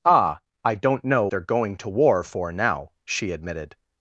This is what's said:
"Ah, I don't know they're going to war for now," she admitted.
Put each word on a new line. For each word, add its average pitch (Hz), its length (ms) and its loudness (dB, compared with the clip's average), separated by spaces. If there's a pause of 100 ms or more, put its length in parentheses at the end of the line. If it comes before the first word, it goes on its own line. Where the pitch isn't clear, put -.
"Ah, 107 360 4 (240)
I 113 120 0
don't 131 300 0
know 127 240 2
they're 95 100 -4
going 104 380 -2
to 110 120 -10
war 101 340 2
for 87 280 -6
now," 87 400 -2 (120)
she - 280 -6
admitted. 80 440 -10 (240)